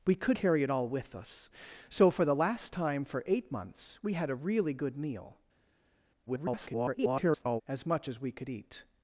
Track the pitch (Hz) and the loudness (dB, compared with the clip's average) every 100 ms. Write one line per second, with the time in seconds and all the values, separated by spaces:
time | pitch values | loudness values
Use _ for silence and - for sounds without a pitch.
0 | - 185 - 254 190 156 139 135 123 131 | 2 2 2 2 4 4 2 0 0 -4
1 | - - - - - - - - - - | -6 -14 -14 -16 -18 -20 -20 -20 -14 6
2 | 190 - 151 143 170 233 - 180 160 143 | 8 8 4 4 2 0 -6 -2 -2 -2
3 | 139 135 - 226 - 117 92 - - - | -2 -4 0 -2 0 -6 -6 -14 -16 -8
4 | 214 175 151 127 160 220 165 135 143 135 | -4 -2 -2 -2 0 0 0 -2 -4 -4
5 | 151 107 - - _ _ _ _ _ _ | -6 -6 -12 -20 _ _ _ _ _ _
6 | _ _ - 127 151 120 - 113 123 135 | _ _ -6 -4 -2 -4 -4 -2 -2 2
7 | 254 131 175 151 123 117 - 135 165 165 | 2 4 2 2 0 -2 -4 -6 -2 -2
8 | - 117 131 - 135 113 - - - _ | -2 -6 -8 -8 -8 -10 -12 -20 -20 _